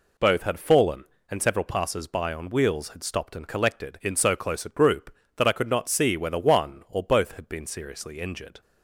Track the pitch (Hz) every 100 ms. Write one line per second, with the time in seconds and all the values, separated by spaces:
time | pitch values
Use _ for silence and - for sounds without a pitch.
0 | _ _ 107 90 104 85 - 156 95 67
1 | - _ _ 101 117 101 87 101 85 90
2 | 80 87 85 80 90 123 127 76 76 -
3 | - - - - 78 104 113 - 69 76
4 | 101 95 107 90 - 80 - - 147 76
5 | - _ _ - 117 - 117 120 - -
6 | 143 82 82 87 117 131 73 67 - 95
7 | 92 123 90 - 80 82 73 - 71 -
8 | - 76 90 90 - - _ _